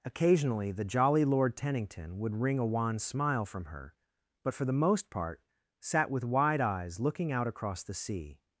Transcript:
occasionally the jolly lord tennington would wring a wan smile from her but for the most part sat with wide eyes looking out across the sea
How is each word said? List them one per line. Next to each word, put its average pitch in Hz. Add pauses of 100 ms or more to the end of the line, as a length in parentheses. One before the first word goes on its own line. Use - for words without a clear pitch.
occasionally 135
the 101
jolly 135
lord 135
tennington 98
would 110
wring 127
a 123
wan 113
smile 131
from 92
her 71 (500)
but 131
for 139
the 127
most 170
part 82 (360)
sat -
with 127
wide 139
eyes 90
looking 147
out 123
across 104
the 101
sea 80 (180)